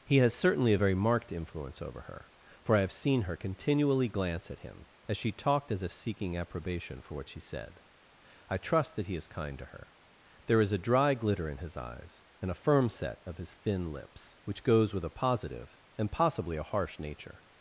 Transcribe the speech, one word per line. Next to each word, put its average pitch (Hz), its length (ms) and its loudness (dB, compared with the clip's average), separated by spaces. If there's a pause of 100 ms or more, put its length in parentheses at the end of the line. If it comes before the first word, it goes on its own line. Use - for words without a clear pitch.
He 139 140 4
has 123 160 8
certainly 135 400 4
a 95 60 4
very 98 180 4
marked 110 360 2
influence 80 500 -8
over 64 200 -10
her, - 300 -14 (320)
for 113 120 4
I 101 60 6
have 95 100 0
seen 135 300 2
her 87 140 -2
continually 135 760 2
glance 90 420 -2
at - 100 -10
him 52 260 -14 (220)
as 107 80 0
she 110 160 -2
talked 143 380 0
as 95 120 -2
if 87 100 -6
seeking 95 440 -6
approbation 85 640 -6
for - 140 -12
what 69 140 -8
she - 100 -12
said. 57 420 -10 (680)
I 98 80 -2
trust - 380 0
that 95 120 -4
he 92 80 -4
is 80 120 -6
kind 73 320 -8
to - 80 -12
her. - 260 -18 (540)
There 113 140 6
is 104 120 2
a 98 60 0
dry 131 360 4
glitter 101 340 0
in 71 80 -6
his 80 200 -10
eyes 60 460 -12 (180)
and 95 100 -2
a 87 40 -2
firm 139 340 4
set - 360 -6
of 85 120 -10
his - 180 -10
thin 92 360 -2
lips, - 540 -12
which - 180 -6
goes 113 300 4
with 90 120 -4
a 80 60 -4
positive 117 680 -4 (180)
and 107 140 -2
possibly 95 460 0
a 76 60 -4
harsh 95 360 -4
nature. - 480 -12 (140)